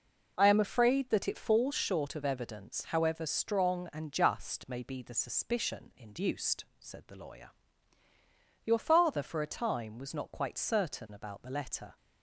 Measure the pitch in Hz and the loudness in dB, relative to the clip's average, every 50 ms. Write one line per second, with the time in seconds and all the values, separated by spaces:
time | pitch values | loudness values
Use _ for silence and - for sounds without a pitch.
0 | _ _ _ _ _ _ _ - 202 202 208 208 208 - - - 240 240 269 277 | _ _ _ _ _ _ _ 6 8 8 8 6 4 2 4 4 6 6 4 2
1 | 262 - - 196 - - - - - - 214 226 247 277 277 - - - 196 160 | 2 2 2 2 2 0 -4 -4 2 4 4 4 4 2 -2 -2 -2 0 0 0
2 | 143 139 - 127 135 139 135 127 123 - 110 104 98 - - - - - - 165 | 0 -2 -4 -2 -2 -2 -2 -2 -4 -8 -8 -12 -12 -10 -10 -10 -6 -2 0 2
3 | 165 160 165 - 165 160 - - - - 208 196 185 180 180 180 180 - - 151 | 2 2 0 0 -4 -4 -2 -4 -2 0 2 4 4 4 2 0 -4 -8 -8 -8
4 | 160 147 - - 175 135 101 - - - - - - - 127 123 120 - 131 131 | -8 -4 2 4 4 4 4 2 -8 -10 -10 -12 -8 -8 -6 -6 -6 -6 -8 -8
5 | 123 - 117 - - 113 - - - _ 240 233 - - - 98 - - _ - | -8 -4 -4 -4 -4 -2 -4 -6 -2 _ -2 -2 -2 -4 -6 -8 -12 -18 _ -18
6 | 120 107 101 - 190 196 - - - - - - - _ _ _ - - - - | -18 -12 -6 -2 0 0 0 0 -2 -4 -4 -4 -6 _ _ _ -16 -14 -14 -14
7 | - - 98 95 90 71 58 120 - 127 _ _ _ _ _ _ _ _ _ _ | -14 -14 -14 -12 -12 -12 -12 -14 -18 -20 _ _ _ _ _ _ _ _ _ _
8 | _ _ _ _ _ _ _ _ _ _ _ _ _ 220 226 226 - - 320 339 | _ _ _ _ _ _ _ _ _ _ _ _ _ 0 0 0 4 6 6 6
9 | 349 320 - 147 135 - - 156 151 147 - - 240 220 151 120 113 107 107 117 | 6 4 2 -2 -4 -2 -4 -4 -4 -4 -4 -2 0 0 0 -2 -4 -6 -8 -10
10 | 135 135 - 156 - - - - 143 117 - - - - 226 214 185 - - - | -10 -6 -6 -6 -6 -6 -4 -4 -4 -4 -2 -6 -4 0 0 0 0 0 -4 -10
11 | 117 - 104 101 - 104 101 - - 123 131 143 131 - - - 110 98 - _ | -10 -12 -12 -10 -8 -8 -8 -10 -8 -6 -4 -4 -4 -4 -8 -10 -10 -14 -16 _
12 | _ _ _ _ | _ _ _ _